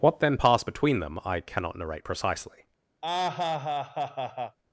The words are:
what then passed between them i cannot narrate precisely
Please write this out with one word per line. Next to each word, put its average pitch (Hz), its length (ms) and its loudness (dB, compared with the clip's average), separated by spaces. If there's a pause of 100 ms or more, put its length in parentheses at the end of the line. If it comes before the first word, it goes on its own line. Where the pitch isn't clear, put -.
what - 180 6
then 143 200 2
passed 120 280 6
between 127 360 0
them 78 260 -6
i 90 140 0
cannot 85 360 -6
narrate 78 300 -8
precisely - 640 -4 (2000)